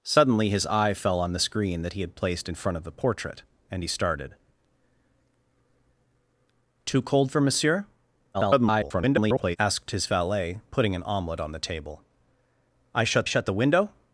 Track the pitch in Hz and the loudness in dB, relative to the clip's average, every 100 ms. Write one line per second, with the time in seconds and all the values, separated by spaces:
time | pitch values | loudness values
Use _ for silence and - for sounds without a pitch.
0 | - 151 139 110 107 101 - 107 107 98 | 4 4 6 4 2 0 0 0 0 0
1 | 104 90 87 87 - 107 101 85 85 101 | 0 0 -2 -2 -2 -2 -2 -2 -4 -6
2 | 85 - 95 87 - 85 98 85 82 - | -8 -4 -4 -4 -6 -6 -4 -4 -10 -4
3 | 127 107 - - _ _ _ 95 85 - | -4 -4 -8 -12 _ _ _ -6 -6 -2
4 | 92 73 67 - _ _ _ _ _ _ | -2 -2 -8 -16 _ _ _ _ _ _
5 | _ _ _ _ _ _ _ _ _ _ | _ _ _ _ _ _ _ _ _ _
6 | _ _ _ _ _ _ _ _ - 135 | _ _ _ _ _ _ _ _ -2 -2
7 | - 139 135 156 139 - 151 180 202 _ | 2 2 2 2 0 2 0 0 -4 _
8 | _ _ _ 98 98 139 113 107 104 92 | _ _ _ -2 4 4 4 2 0 0
9 | 131 139 107 92 92 87 104 - - 101 | 2 2 2 2 0 0 0 0 -4 -6
10 | - 92 87 101 85 98 _ - 110 92 | 0 0 0 -2 -2 -6 _ -2 0 -2
11 | 95 101 85 82 78 78 - 82 73 76 | -2 -4 -4 -6 -6 -8 -8 -8 -10 -16
12 | _ _ _ _ _ _ _ _ _ 117 | _ _ _ _ _ _ _ _ _ 0
13 | 113 123 - 127 - 98 135 170 202 _ | 2 2 2 0 0 2 4 4 2 _
14 | _ | _